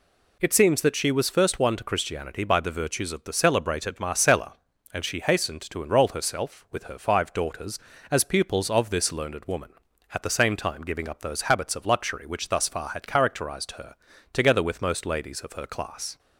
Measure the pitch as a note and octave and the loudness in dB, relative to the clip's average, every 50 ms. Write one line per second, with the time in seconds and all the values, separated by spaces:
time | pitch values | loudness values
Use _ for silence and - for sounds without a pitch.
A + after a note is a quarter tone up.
0 | _ _ _ _ _ _ _ _ - E3+ - - G#3 F3+ D3+ - - D3 - - | _ _ _ _ _ _ _ _ 0 2 6 8 8 8 6 4 2 0 0 2
1 | - C#3+ C3 C3+ B2+ - - - F#3+ F3+ - - C3 A#2 A2+ G#2 - - G#2 F#2 | 0 2 2 2 0 2 4 4 4 4 2 2 2 2 2 0 -2 -2 -2 -2
2 | - - D#2+ C#2+ C#2+ C2+ - - G#2 G2+ F#2+ F2 D#2+ F2 D#2+ E2+ D#2+ D#2 - - | -2 -4 -6 -8 -10 -8 -6 -6 2 4 4 4 4 0 -4 -4 -4 -4 -4 -6
3 | G2+ E2+ E2 D2+ _ - - - - E3+ C#3+ G2 D2+ E2 D#2 D2+ - - - - | -6 -6 -6 -10 _ -6 -2 2 2 2 2 2 0 -2 -4 -4 -4 -8 -6 -6
4 | F#2 F2+ F2 - - D3 B2+ D2 A1+ - - _ _ _ _ _ _ - - F2+ | -6 -4 0 2 6 6 6 6 4 -8 -14 _ _ _ _ _ _ -10 -8 -6
5 | E2+ - - F2 - - F3 F3+ - - D#2 D#2 - - - F2 D#2 D2 F#2+ C3 | -6 -4 -6 -2 0 0 2 2 0 -4 -6 -10 -12 -10 -10 -10 -4 2 4 4
6 | C3 - - D#2+ - - - E2+ A2+ - - - _ _ - F#2+ - - C#2 - | 4 4 0 -4 -6 -4 -4 -4 -6 -6 -8 -20 _ _ -12 -12 -10 -10 -14 -4
7 | - - G#2 F#2+ E2+ - _ F#2+ E2+ D#2+ D2+ - D2+ G2 - - - - - - | 0 2 4 4 2 0 _ -2 -2 -2 -4 -8 -10 -10 -10 -12 -14 -18 -20 -20
8 | - - D3 C3+ - _ - F#3+ F#3 - - F#2+ F#2+ - A2 A#2 A#2+ G#2+ G2 F2+ | -6 0 0 0 2 _ 2 2 2 2 0 0 0 2 2 2 2 2 0 0
9 | - - E2+ D#2 D#2 D2+ D2 D2 - - F#2 E2+ - - _ _ _ _ _ _ | 0 0 -2 -4 -6 -6 -8 -10 -6 -6 -6 -6 -6 -12 _ _ _ _ _ _
10 | _ _ - - - G2+ - - A#2+ A2 G#2+ - - F#2+ D2 C#2+ E2 E2 E2 D#2+ | _ _ -10 -6 -4 -2 2 4 4 4 4 0 -2 -4 -4 -4 -6 -6 -4 -4
11 | D#2+ D#2 D2+ _ - D#2+ D2 - - - C3 F#2+ - - - F2+ - G2+ A#2+ - | -4 -8 -8 _ -8 -6 -6 -4 2 2 2 0 2 -6 -6 -4 2 0 0 0
12 | - - - - - D2+ E2+ - - - F#2+ E2+ - - - F2+ D2+ C#2 - F2 | 0 -8 -8 -8 -8 -8 -6 -6 -2 -2 0 0 0 -2 -4 -6 -6 -6 -8 -10
13 | - - - C#3 C3+ A#2 - - D#2+ D2 C#2+ C2+ - - - - - - - _ | -10 0 2 2 2 2 0 -4 -8 -8 -8 -10 -12 -12 -12 -16 -16 -18 -18 _
14 | _ _ - - _ _ - - A#2+ C3+ C3 F#2+ E2+ E2 E2 - G2 F2+ E2+ - | _ _ -20 -20 _ _ -2 2 4 4 4 4 2 0 -2 0 -2 -2 -2 -2
15 | - E2+ D#2+ D#2 - - C#2 - - - - - C#2+ - - - - - - - | -2 -4 -4 -4 -4 -8 -12 -12 -12 -10 -10 -12 -10 -10 -8 -8 -8 -8 -8 -10
16 | - - - _ _ _ _ | -10 -12 -12 _ _ _ _